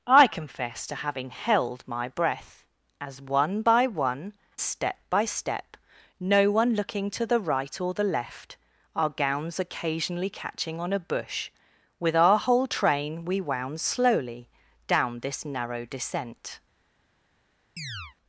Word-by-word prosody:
I 275 +3 +12
confess 140 - -6
to - - -6
having 130 -3 -4
held 125 - 0
my 120 -1 -3
breath, 125 - -3 0.3
as 140 -2 -10
one 140 +9 +1
by 230 +2 +6
one, 155 - -2 0.2
step - - -2
by - - +3
step, - - -4 0.4
no 200 +2 +5
one 225 +3 +4
looking 205 -1 -2
to 230 +3 -2
the 240 0 +3
right 140 -7 -2
or 180 0 -1
the 205 +1 0
left, 120 -9 -5 0.4
our 155 -1 +2
gowns 145 +4 -1
occasionally 175 +1 -2
catching 165 -3 -6
on 175 +3 -2
a 200 - +1
bush, 175 - -4 0.5
with 165 -1 +1
our 180 +6 +8
whole 250 +3 +3
train 160 - 0
we 190 +2 0
wound 135 -1 -4
slowly 125 - +1 0.4
down 120 -1 +2
this 135 +4 -5
narrow 120 -4 -5
descent. 120 -1 -7
165 Hz, 135 wpm, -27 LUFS, 135-200 Hz, 0.5 s, I